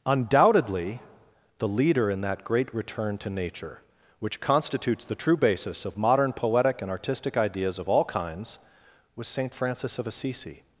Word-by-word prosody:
Undoubtedly 125 - +4 0.6
the 110 - 0
leader 125 +1 +3
in 95 -1 -2
that 100 -1 -4
great 120 +4 0
return 110 -2 -4
to 105 - -7
nature, 95 -3 -7 0.4
which - - -5
constitutes - - 0
the - - -5
true - - +3
basis - - 0
of - - -7
modern 130 +5 +4
poetic 125 +3 +2
and 95 - -6
artistic 130 +7 -4
ideas 95 -4 0
of 90 - -9
all - - +4
kinds, 85 +7 -6 0.6
was 115 -1 -8
Saint 130 -1 -4
Francis 125 -2 -4
of 125 - -4
Assisi. 130 +3 -7
115 Hz, 155 wpm, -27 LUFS, 100-130 Hz, 0.6 s, Undoubtedly